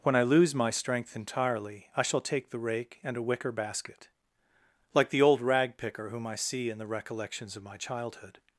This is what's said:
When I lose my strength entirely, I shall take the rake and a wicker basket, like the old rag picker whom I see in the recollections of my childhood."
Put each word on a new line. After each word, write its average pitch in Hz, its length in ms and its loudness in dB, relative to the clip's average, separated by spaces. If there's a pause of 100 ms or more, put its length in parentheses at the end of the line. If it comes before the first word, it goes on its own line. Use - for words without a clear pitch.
When 135 120 4
I 123 80 8
lose 143 320 6
my 117 160 2
strength 120 440 -4
entirely, 107 800 -4
I 135 60 2
shall 127 200 0
take - 280 -4
the - 80 -10
rake 113 460 -6
and 123 140 -6
a 117 40 -6
wicker 123 300 -2
basket, - 560 -8 (880)
like 139 160 4
the 139 100 2
old 139 220 8
rag 127 340 2
picker 107 320 -8
whom 117 180 -8
I 110 100 -6
see 123 340 -4
in 107 80 -8
the 110 80 -10
recollections 107 720 -8
of 98 80 -14
my 101 120 -14
childhood." 117 640 -10 (180)